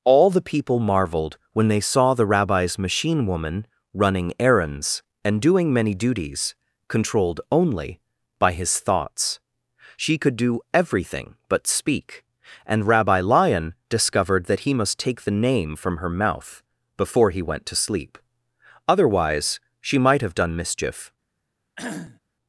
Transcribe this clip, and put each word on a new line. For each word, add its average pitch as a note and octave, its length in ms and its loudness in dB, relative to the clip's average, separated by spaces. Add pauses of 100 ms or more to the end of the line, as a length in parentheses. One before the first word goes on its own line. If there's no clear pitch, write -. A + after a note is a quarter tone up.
All D3 280 8
the F3+ 100 2
people C3+ 380 -2
marveled F#2 580 0 (160)
when A2 140 2
they G#2+ 120 2
saw C3 360 2
the A#2+ 100 2
rabbi's G2 540 0
machine C3 480 -2
woman E2+ 400 -4 (260)
running F#2+ 460 0
errands F2 640 0 (200)
and G#2 160 0
doing E3+ 320 2
many A2+ 220 0
duties, F#2 640 -4 (320)
controlled G2 520 0 (120)
only C3 480 -2 (400)
by F#2 140 2
his E2+ 260 -4
thoughts. - 600 -4 (560)
She - 220 -2
could C#3 180 0
do A#2+ 260 -2 (120)
everything G2 600 -2 (120)
but - 200 0
speak, - 580 -4 (400)
and G#2+ 220 0
Rabbi G#2 340 4
Lion G#2 540 2 (140)
discovered F#2+ 580 0
that G2+ 140 0
he C#3 120 -2
must A2+ 240 -2
take - 240 -6
the G2+ 180 -2
Name G#2+ 360 -2
from F2+ 220 -6
her E2+ 120 -6
mouth F#2 540 -4 (340)
before G#2+ 320 2
he F2 140 -4
went D#2 240 -6
to - 80 -12
sleep. - 420 -4 (680)
Otherwise, F#2 720 2 (200)
she - 200 -2
might C3 220 4
have F#2 140 -6
done E2 200 -2
mischief. - 560 -8 (1400)